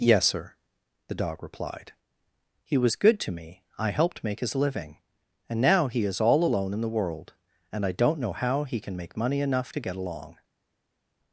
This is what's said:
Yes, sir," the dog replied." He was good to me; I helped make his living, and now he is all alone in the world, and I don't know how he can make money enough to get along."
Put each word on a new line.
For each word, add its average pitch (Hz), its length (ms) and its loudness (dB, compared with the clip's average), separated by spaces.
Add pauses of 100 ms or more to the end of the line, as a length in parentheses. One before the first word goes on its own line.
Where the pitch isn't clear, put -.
Yes, 110 220 6
sir," 85 300 -4 (540)
the 98 60 -4
dog 85 280 -4
replied." - 500 -10 (680)
He - 120 -2
was 123 200 4
good 208 240 4
to - 120 -6
me; 82 300 -10 (160)
I 107 140 0
helped 160 320 0
make 104 180 -2
his - 160 -4
living, 127 440 -2 (500)
and 113 120 0
now 156 280 4
he 113 160 0
is 98 160 -2
all 131 240 4
alone 101 320 0
in 110 80 -2
the 113 120 -4
world, 85 380 -2 (400)
and 104 100 -4
I 95 100 0
don't 147 260 2
know 107 140 -2
how 127 320 -2
he 123 140 -4
can 98 160 -6
make 90 220 -8
money 131 240 0
enough 131 320 -2
to 147 100 -6
get 95 160 -4
along." 82 420 -8 (960)